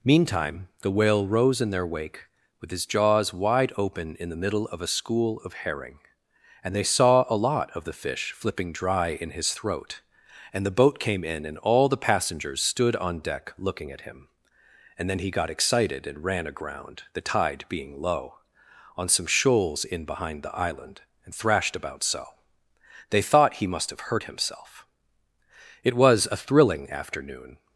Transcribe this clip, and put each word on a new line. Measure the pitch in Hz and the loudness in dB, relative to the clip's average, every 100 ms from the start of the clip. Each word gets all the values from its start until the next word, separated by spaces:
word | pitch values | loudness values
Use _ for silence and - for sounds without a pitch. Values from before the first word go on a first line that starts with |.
Meantime | 123 156 170 92 73 80 92 _ | 6 4 4 0 -2 -6 -16 _
the | 101 | -2
whale | 98 107 104 98 | 2 4 4 2
rose | 110 131 127 | 2 2 2
in | 113 | -2
their | 92 | -2
wake | 90 82 78 - - _ _ _ | -4 -6 -8 -12 -20 _ _ _
with | 85 | -10
his | 90 - | -8 -2
jaws | 110 107 107 101 | 2 6 4 2
wide | 90 101 127 131 - | -2 2 2 2 0
open | 98 - 80 78 | -4 -4 -10 -8
in | 87 | -8
the | |
middle | 82 95 104 110 | -4 -2 -2 -4
of | - | -6
a | 87 | -4
school | - - 117 117 110 | -4 -2 0 0 -4
of | 110 | -10
herring, | - 90 71 64 67 _ _ _ _ _ _ | -8 -6 -6 -10 -18 _ _ _ _ _ _
and | 92 | -4
they | 98 | -2
saw | 95 - 127 127 127 | 0 4 6 6 4
a | |
lot | 107 120 147 73 | 0 0 0 -4
of | 85 | -8
the | 82 | -10
fish | - - 65 - | -8 -8 -6 -8
flipping | - 110 - 87 | -6 -6 -4 -8
dry | 80 92 95 85 | -4 0 0 0
in | 78 82 | -4 -8
his | 76 - | -4 -4
throat; | - 107 82 - - _ _ _ - - | -4 -6 -6 -8 -16 _ _ _ -20 -8
and | 98 | -4
the | 98 | -2
boat | 95 139 139 | 6 6 6
came | - 98 | -2 -2
in | 80 80 | -2 -6
and | 76 78 | -6 -4
all | 107 120 135 | 2 4 4
the | 127 | 2
passengers | - 101 - 80 73 67 | 2 2 0 -6 -8 -4
stood | - - 120 | -4 0 0
on | 110 90 85 | 0 -4 -4
deck | 78 71 - - | -6 -8 -10 -6
looking | 95 - 76 | -6 -6 -12
at | 67 | -12
him, | - 65 - _ _ _ _ _ _ - | -14 -18 -20 _ _ _ _ _ _ -8
and | 92 | -4
then | 95 | -2
he | 95 | -2
got | 90 82 | -2 -4
excited | 80 - 120 98 69 71 | -2 2 2 2 -2 -8
and | 71 | -6
ran | 87 92 78 | -4 -2 -4
aground, | 71 76 69 - - - | -8 -10 -10 -14 -18 -12
the | 85 | -8
tide | - 107 80 69 - | -2 0 0 -2 -8
being | 85 69 71 | -8 -8 -6
low, | 87 80 65 - _ _ _ - - - | -2 -2 -4 -18 _ _ _ -20 -16 -6
on | 90 | 0
some | - 87 | 0 2
shoals | - 139 120 90 73 | 2 4 4 2 -4
in | - 87 | -6 -6
behind | 73 73 82 76 | -8 -8 -8 -8
the | 73 | -10
Island, | - 87 69 64 - _ _ | -4 -4 -4 -14 -20 _ _
and | - | -18
thrashed | - 110 104 - | -4 2 2 2
about | 92 73 69 | -6 -10 -6
so, | - - - _ _ _ _ _ _ - - | -4 -4 -10 _ _ _ _ _ _ -20 0
they | 104 | 0
thought | - 151 143 - | 6 6 6 2
he | 98 | -2
must | 87 - | -2 -6
have | - | -8
hurt | - 110 | -4 -4
himself. | - - - - - - _ _ _ _ _ _ _ - - - | -4 -6 -6 -6 -20 -20 _ _ _ _ _ _ _ -20 -20 -2
It | 127 120 | 0 6
was | 131 113 - | 8 8 2
a | 101 | -4
thrilling | - 143 123 78 69 | 4 6 6 4 -6
afternoon. | 71 71 - 69 65 64 71 _ | -8 -8 -10 -10 -14 -16 -20 _